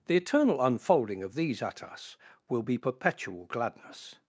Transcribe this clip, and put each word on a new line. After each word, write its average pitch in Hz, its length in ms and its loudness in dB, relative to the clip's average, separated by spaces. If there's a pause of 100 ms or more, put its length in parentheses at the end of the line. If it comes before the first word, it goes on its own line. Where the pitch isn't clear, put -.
The 175 80 2
eternal 180 460 4
unfolding 113 600 2
of 95 120 -8
these 143 280 -2
at 101 220 -6
us - 320 -16 (320)
will 120 140 -2
be 120 180 0
perpetual 117 720 -4
gladness. - 720 -6 (120)